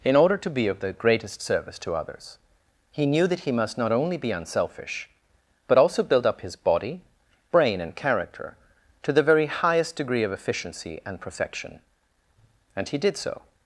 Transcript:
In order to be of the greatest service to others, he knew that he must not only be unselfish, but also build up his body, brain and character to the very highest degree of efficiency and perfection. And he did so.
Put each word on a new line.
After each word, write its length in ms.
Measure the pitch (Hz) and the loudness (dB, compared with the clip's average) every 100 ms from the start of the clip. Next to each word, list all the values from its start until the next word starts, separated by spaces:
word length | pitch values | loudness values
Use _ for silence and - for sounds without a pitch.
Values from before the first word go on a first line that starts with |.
In 120 | 135 | 4
order 220 | 139 175 156 | 6 6 4
to 120 | 185 | -2
be 180 | 135 107 | -2 -2
of 120 | 95 | -2
the 140 | 95 | -6
greatest 480 | 92 117 113 104 - | 0 2 2 -2 -12
service 360 | - 92 - - | -2 -2 -2 -10
to 140 | - | -6
others, 440 | 80 - - - - _ _ _ _ _ | -6 -6 -14 -20 -20 _ _ _ _ _
he 160 | - | -4
knew 220 | 143 156 180 | 0 2 0
that 140 | 180 | 0
he 100 | - | -2
must 260 | 117 107 - | -2 -2 -2
not 140 | 113 | 0
only 260 | 117 165 170 | 0 -2 -4
be 140 | 120 | -4
unselfish, 800 | 90 82 110 85 - - - - _ _ _ _ _ - | -6 -4 -2 -2 -6 -12 -12 -12 _ _ _ _ _ 4
but 100 | 127 | 6
also 240 | 165 202 | 6 2
build 240 | 185 131 | 2 2
up 160 | 120 - | 2 -2
his 140 | - | -10
body, 460 | - 92 85 120 180 _ _ _ _ _ | -2 2 2 0 -10 _ _ _ _ _
brain 280 | 175 135 95 | 4 4 0
and 160 | 82 | -6
character 640 | - 143 110 85 - - - _ _ _ _ | -4 0 0 -2 -10 -14 -16 _ _ _ _
to 100 | - | 0
the 100 | 143 | 2
very 220 | 147 156 | 6 4
highest 500 | 151 - 175 170 160 | 2 0 2 2 0
degree 280 | - 135 123 | -6 -2 0
of 80 | 107 | 0
efficiency 680 | 95 - - 87 - 85 80 | -2 -4 -6 -8 -12 -12 -12
and 160 | 101 92 | -12 -12
perfection. 580 | 98 - - - - - _ _ _ _ _ _ _ _ _ | -12 -6 -6 -6 -14 -18 _ _ _ _ _ _ _ _ _
And 140 | - 98 | -8 -4
he 80 | 143 | -2
did 180 | 202 | -2
so. 280 | - - - _ _ | -2 -8 -10 _ _